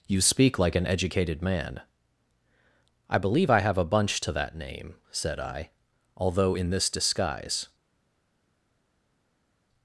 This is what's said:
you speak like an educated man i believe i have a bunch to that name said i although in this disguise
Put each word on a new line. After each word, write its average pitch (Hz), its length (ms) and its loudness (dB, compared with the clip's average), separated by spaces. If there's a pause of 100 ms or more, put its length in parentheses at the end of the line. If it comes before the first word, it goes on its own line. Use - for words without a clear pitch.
you 98 120 2
speak 131 380 4
like 87 160 2
an 90 140 0
educated 87 560 0
man 87 380 -4 (1300)
i 107 100 2
believe 127 320 2
i 113 100 6
have 98 180 2
a 92 60 2
bunch 101 380 2
to - 100 -4
that 76 240 -4
name 71 400 -12 (160)
said 71 300 -6
i 65 300 -8 (440)
although 92 400 2
in 92 160 -2
this 92 180 -2
disguise - 840 -4 (2250)